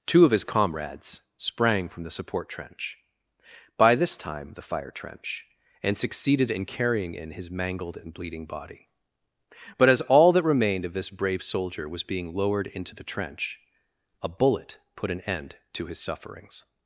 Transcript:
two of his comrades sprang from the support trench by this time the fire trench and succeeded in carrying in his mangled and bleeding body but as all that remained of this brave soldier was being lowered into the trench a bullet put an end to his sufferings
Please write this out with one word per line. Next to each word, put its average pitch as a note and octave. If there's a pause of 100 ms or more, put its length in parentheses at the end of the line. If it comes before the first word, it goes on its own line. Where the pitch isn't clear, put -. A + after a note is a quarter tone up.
two F3
of C3+
his G#2
comrades D2+ (160)
sprang G#2+
from E2+
the E2
support -
trench - (800)
by A2+
this E3
time D2+
the -
fire D2
trench - (360)
and G2+
succeeded C3
in G2
carrying G#2+
in D#2+
his F2
mangled F#2
and D#2+
bleeding D#2+
body D#2 (880)
but C3
as B2+
all D#3+
that F3
remained G#2+
of F2
this F#2+
brave F#2+
soldier F2+
was F2
being F2+
lowered G2+
into -
the -
trench - (640)
a -
bullet A#2 (160)
put F#2+
an F2+
end D#2+ (180)
to F2
his E2
sufferings - (220)